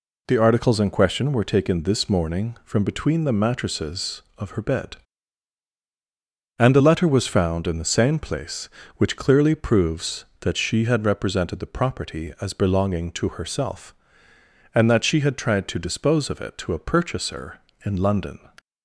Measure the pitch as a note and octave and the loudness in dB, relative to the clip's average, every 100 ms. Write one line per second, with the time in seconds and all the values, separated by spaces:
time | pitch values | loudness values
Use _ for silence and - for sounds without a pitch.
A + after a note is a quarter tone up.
0 | _ _ - A#2+ A2+ A#2 - G#2+ G2+ - | _ _ -2 4 4 4 2 2 0 4
1 | F#2 - B2+ C3 G2 G#2 - F2 D#2 G#2+ | 2 2 -2 -2 0 0 2 -2 0 -2
2 | - F#2+ D#2+ F2 A2+ A#2 _ A2 G2+ - | 0 0 0 -4 -6 -10 _ -2 -2 -2
3 | D3 E3 D3+ G#2+ G#2+ A#2+ G2+ - D#2 F2+ | 0 0 0 0 0 -2 -6 -6 -8 -6
4 | - - _ - G2+ - - G2 - - | -8 -10 _ -12 -10 -6 -4 -4 -6 -18
5 | _ _ _ _ _ _ _ _ _ _ | _ _ _ _ _ _ _ _ _ _
6 | _ _ _ _ _ - A#2+ C3+ C#3+ E3 | _ _ _ _ _ 2 6 8 6 4
7 | E3+ C3+ - G#2 E2+ E2+ E2+ E2 E2 - | 4 2 2 0 0 -2 -4 -4 -2 2
8 | B2 D#3 - D2 - - - - - _ | 2 0 -4 -8 -8 -12 -14 -20 -20 _
9 | G2+ - - C3+ D3+ D#3+ - A2 E2 E2 | 0 2 4 4 4 0 2 2 4 -2
10 | - - - _ - - - A2+ A2+ A#2+ | -8 -10 -14 _ -4 -2 0 0 2 2
11 | G#2+ G2 G2+ F#2 F2 - - - C3 - | 2 0 0 0 -2 -6 -10 -4 -4 -4
12 | - E2 E2 - G2+ - F#2+ F#2+ G2 F2 | -10 -8 -10 -8 -10 0 2 2 2 -2
13 | E2+ - F#2+ - E2+ - B2+ - - _ | -4 -4 -6 -6 -8 -6 -6 -8 -16 _
14 | _ _ _ _ _ _ _ A#2+ A2+ A2+ | _ _ _ _ _ _ _ 2 4 4
15 | - D#3+ C#3+ B2+ - G2+ F2+ F2+ E2+ - | 2 0 0 -2 -2 -2 -2 -8 -6 -2
16 | C#3 D#3+ - D2+ A#1 - - E2 - E3+ | 0 0 -2 -8 -10 -10 -6 -6 -2 -2
17 | F3 - - B1 C#2 - _ _ G#2 F#2+ | -2 -8 -8 -10 -14 -18 _ _ -6 0
18 | G2 G2+ D#2 C#2+ - - _ _ | 0 0 -4 -14 -20 -20 _ _